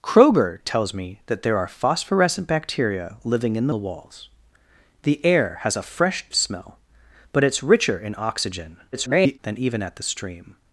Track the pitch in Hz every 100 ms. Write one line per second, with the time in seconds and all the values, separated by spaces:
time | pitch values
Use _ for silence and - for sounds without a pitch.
0 | - 220 294 190 95 85 - 117 101 98
1 | 90 98 - 113 117 104 90 - 127 160
2 | - 190 180 - 175 160 - - 113 95
3 | 87 107 117 117 120 110 131 113 98 80
4 | - - - _ _ _ _ _ _ _
5 | 143 147 170 175 98 - 113 101 - -
6 | 175 - - - - 92 - - _ _
7 | - - - 143 139 - 135 226 - 92
8 | 104 104 110 - 98 90 80 82 _ 127
9 | 123 147 139 135 - 104 127 117 92 -
10 | - - 95 85 - - _